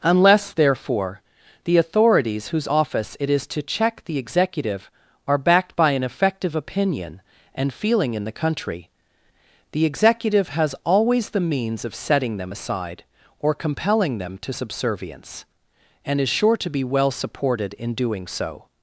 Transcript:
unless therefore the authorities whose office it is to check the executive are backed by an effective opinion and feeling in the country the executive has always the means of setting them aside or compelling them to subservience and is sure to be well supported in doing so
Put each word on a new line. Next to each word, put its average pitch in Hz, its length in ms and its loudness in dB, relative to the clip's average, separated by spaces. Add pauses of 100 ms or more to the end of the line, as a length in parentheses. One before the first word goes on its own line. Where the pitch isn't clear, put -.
unless 185 500 6
therefore 120 680 0 (420)
the 175 140 2
authorities 160 720 2
whose 156 200 -2
office 147 540 0
it 139 100 -2
is 143 180 0
to 151 160 -6
check - 420 -2
the 151 140 -4
executive 117 720 -2 (360)
are 143 120 2
backed 170 360 2
by 156 160 4
an 131 140 0
effective 185 500 -2
opinion 143 680 -4 (320)
and 135 200 -2
feeling 190 420 0
in 104 100 -2
the 107 80 -6
country 101 560 -4 (840)
the 156 120 0
executive 202 640 2
has 151 260 0 (100)
always 226 460 2
the 196 100 0
means 123 440 -2
of 113 100 -6
setting 131 420 0
them 92 160 -6
aside 92 540 -8 (360)
or 151 140 0
compelling 160 640 0
them 92 200 -6
to - 140 -10
subservience 104 960 -6 (580)
and 143 160 -2
is 131 100 0
sure 220 280 2
to - 120 -6
be 139 140 -4
well 135 280 2
supported 113 640 -4
in 120 180 -6
doing 110 320 -4
so 82 400 -8 (180)